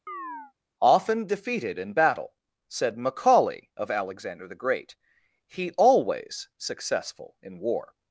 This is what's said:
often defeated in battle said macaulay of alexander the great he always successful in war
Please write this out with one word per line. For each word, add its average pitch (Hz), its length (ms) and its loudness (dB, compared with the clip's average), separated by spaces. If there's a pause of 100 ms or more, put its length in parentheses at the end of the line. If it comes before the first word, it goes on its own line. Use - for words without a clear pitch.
(800)
often 185 460 4
defeated 190 500 -4
in 95 160 -8
battle 156 440 0 (320)
said 117 300 -4
macaulay 131 800 2
of 104 120 -4
alexander 95 560 -6
the 92 80 -14
great 113 400 -4 (520)
he 180 240 -8
always 175 880 2
successful - 800 -6
in 95 180 -14
war 101 360 -4 (160)